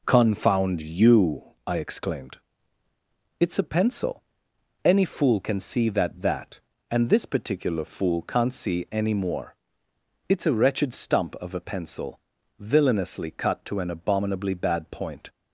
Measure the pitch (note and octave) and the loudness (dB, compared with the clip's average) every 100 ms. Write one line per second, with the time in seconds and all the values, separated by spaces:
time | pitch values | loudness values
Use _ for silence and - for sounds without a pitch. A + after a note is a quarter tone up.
0 | - B2 A2+ G#2 A2+ F#2+ F#2+ E2+ D#2 E2+ | 4 4 4 2 2 2 0 -2 -4 4
1 | A2+ A#2 F2 C#2+ - _ - F2 D#2 - | 6 8 4 -2 -12 _ -6 -4 -4 -4
2 | G2 D2+ C2 - _ _ _ _ _ _ | -4 -6 -10 -20 _ _ _ _ _ _
3 | _ _ _ _ E3+ - E3 E3 A3 - | _ _ _ _ 0 0 0 0 0 0
4 | A#1+ - _ _ _ _ _ _ E3 G3 | -4 -6 _ _ _ _ _ _ 2 4
5 | F#3 - C#3 G#2+ - G2 - B2+ A2+ G2+ | 0 2 2 2 0 -2 0 0 2 0
6 | F2 F2 F#2+ C#2+ - - _ _ _ A#2+ | -2 -2 -2 -2 -8 -20 _ _ _ -2
7 | A#2+ A3 - B2 - F#2+ F2+ E2 D#2 - | 2 2 2 -4 -2 -4 -2 -4 -6 -2
8 | F#2 E2+ - B2 A#2+ - - F2+ - G#2+ | 0 0 -2 0 0 -2 -2 -4 -4 -4
9 | A2 G#2 F#2 D2+ A#1 _ _ _ _ _ | -2 -2 -2 -4 -8 _ _ _ _ _
10 | _ _ _ G3 E3+ A2 B2+ C3+ C3+ - | _ _ _ -2 0 2 2 2 -2 -2
11 | - B2 E2+ - F2+ F2+ - F#2+ E2+ - | 0 0 0 -8 -8 -8 -6 -8 -6 -8
12 | C#2 - _ _ _ _ G2+ D3 C#3+ G#2+ | -8 -10 _ _ _ _ 0 2 4 2
13 | F#2 - E2 - A#2 F#2 - G2+ F2 E2+ | -2 -4 -8 -2 -2 -2 -6 -4 -4 -4
14 | - G2 G2+ F#2+ G2 F#2 F#2 E2+ D#2+ - | -2 0 0 -4 -4 -2 -2 -2 -6 -8
15 | F2 C#2+ - _ _ | -8 -8 -18 _ _